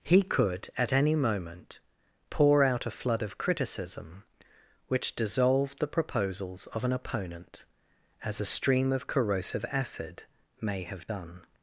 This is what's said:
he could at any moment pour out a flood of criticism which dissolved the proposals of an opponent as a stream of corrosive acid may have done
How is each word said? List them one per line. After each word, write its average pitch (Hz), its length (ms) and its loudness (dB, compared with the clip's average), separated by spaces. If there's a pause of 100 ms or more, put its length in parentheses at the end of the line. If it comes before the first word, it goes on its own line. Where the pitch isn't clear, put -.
he 185 200 6
could 98 540 0
at 120 140 0
any 147 240 4
moment 98 640 -2 (500)
pour 147 340 6
out 127 220 2
a 113 60 -2
flood 113 300 -2
of 104 160 -6
criticism 92 880 -4 (640)
which - 280 0
dissolved 131 640 2
the 147 80 0
proposals 95 800 -2
of 110 160 -4
an 123 80 0
opponent 92 720 -6 (600)
as 107 180 0
a 104 40 0
stream 131 460 2
of 131 160 -2
corrosive 107 640 0
acid 90 520 -4 (360)
may 101 240 -2
have 90 240 -10
done 90 380 -6 (200)